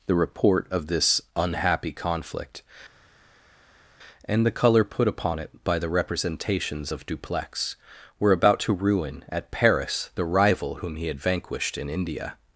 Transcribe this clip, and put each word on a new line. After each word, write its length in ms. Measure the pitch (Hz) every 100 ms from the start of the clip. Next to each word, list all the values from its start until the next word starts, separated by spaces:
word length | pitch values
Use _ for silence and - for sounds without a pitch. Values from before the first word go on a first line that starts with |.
| -
The 80 |
report 520 | 87 85 - 110 92 -
of 160 | 90 78
this 340 | 85 - - _
unhappy 560 | 85 87 85 92 82 82
conflict, 720 | - 87 85 - 78 78 - _ - - _ _ _ _ _ _ _ _ _ _ _ - -
and 200 | - 110
the 60 | 113
color 340 | - 120 113
put 240 | 107 - 113
upon 300 | - 87 80
it 120 | 78 -
by 140 | - 85
the 100 | 82
representations 1040 | 87 87 87 90 80 - 95 - 76 73
of 160 | 73 -
Dupleix, 720 | 78 - 85 80 - - - - - - _
were 140 | 104
about 280 | 90 104 98
to 120 | -
ruin 520 | 92 98 101 78 73 -
at 220 | 85 -
Paris 600 | - 117 78 71 - -
the 100 | -
rival 520 | 85 92 104 92 71 73
whom 200 | 87 78
he 120 | 82
had 120 | 71
vanquished 560 | 92 90 - 65 - 71
in 140 | 71
India. 440 | 87 85 73 - - _